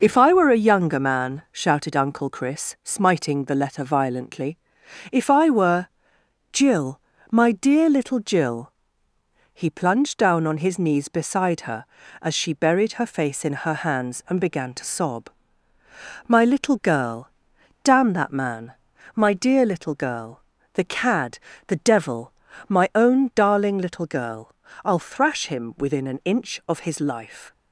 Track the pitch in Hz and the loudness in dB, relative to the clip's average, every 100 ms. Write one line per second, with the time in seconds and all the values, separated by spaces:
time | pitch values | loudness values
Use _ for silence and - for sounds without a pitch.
0 | 208 254 262 370 311 226 214 196 170 139 | 4 6 6 6 4 4 4 4 2 0
1 | 135 131 127 139 _ - - 147 156 143 | 0 0 -2 -8 _ -4 0 0 0 -2
2 | 139 - 139 - 127 151 - - - - | -2 -4 -8 -6 -8 -8 -12 -12 -10 0
3 | 185 170 - 143 135 139 139 - 135 143 | 2 2 -2 -4 -2 -2 -2 -6 -2 0
4 | 135 127 127 - 139 165 _ _ _ - | 0 -4 -8 -8 -8 -8 _ _ _ -20
5 | - 262 - 277 320 233 180 175 180 _ | -2 -2 4 4 6 4 2 0 -2 _
6 | _ _ _ _ _ - 277 190 131 131 | _ _ _ _ _ 0 2 2 -2 -8
7 | _ _ _ 226 233 202 269 302 320 277 | _ _ _ 2 4 2 2 4 4 2
8 | - 254 - 190 131 117 123 _ _ _ | 0 -6 0 0 2 -2 -10 _ _ _
9 | _ _ _ _ _ _ 165 - 180 214 | _ _ _ _ _ _ -6 -2 0 0
10 | 294 - 202 170 160 156 185 180 165 143 | -2 0 2 2 0 -2 -4 -2 0 0
11 | 139 170 - 196 185 165 - 113 - _ | -2 -6 -4 -2 -2 -2 -6 -10 -12 _
12 | - - 165 - - 151 160 175 214 - | -20 -8 -6 -4 -6 0 0 2 0 -2
13 | 233 - 147 139 151 139 165 151 160 131 | -6 -2 -4 -2 -6 -4 -4 -4 -4 -4
14 | 123 123 - 180 175 147 127 127 - - | -6 -10 -6 -2 -2 -4 -8 -10 -10 -4
15 | 160 117 - _ _ _ _ _ _ - | -4 -4 -12 _ _ _ _ _ _ -20
16 | - - - 233 233 277 - 254 196 151 | -20 -20 2 4 4 2 0 0 2 0
17 | 123 113 127 _ _ _ _ _ - 262 | -2 -8 -14 _ _ _ _ _ 4 4
18 | 247 175 139 139 131 113 113 - _ _ | 4 0 -4 -4 -6 -8 -14 -20 _ _
19 | - - 208 202 254 269 240 175 - 143 | -12 0 0 2 2 2 2 -2 -6 -6
20 | 135 117 113 120 _ _ _ - 180 - | -6 -6 -12 -18 _ _ _ -6 -4 -2
21 | 247 185 123 - - - - 175 - 214 | 0 0 -2 -10 -20 -20 -6 0 4 2
22 | 147 117 120 _ _ - - 190 190 214 | 2 -8 -10 _ _ -20 -2 0 2 4
23 | 240 254 269 - 202 202 202 196 180 - | 4 4 2 2 2 2 0 -4 -6 -8
24 | 165 139 117 110 - _ _ - - 175 | -6 -6 -6 -10 -16 _ _ -8 -2 -2
25 | - - 294 - - 131 117 - 139 143 | -4 0 0 0 -6 -6 -8 -6 -4 -2
26 | 135 131 180 220 - - - 165 175 151 | -4 -6 -2 -2 -4 -12 -6 -6 -4 -4
27 | 147 117 113 - - _ _ | -4 -6 -12 -20 -20 _ _